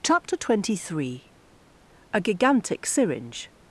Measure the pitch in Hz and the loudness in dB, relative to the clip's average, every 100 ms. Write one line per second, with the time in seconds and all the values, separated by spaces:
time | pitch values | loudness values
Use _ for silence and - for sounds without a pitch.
0 | - 349 - 349 - 220 190 202 - 156 | 4 2 2 -6 2 2 2 -4 -4 -4
1 | 131 127 - - _ - _ _ _ - | -4 -8 -14 -20 _ -20 _ _ _ -20
2 | - 214 185 190 254 269 - - - - | -4 -2 0 2 4 4 0 -6 -2 0
3 | 220 123 117 - - _ - | 2 0 -8 -14 -16 _ -20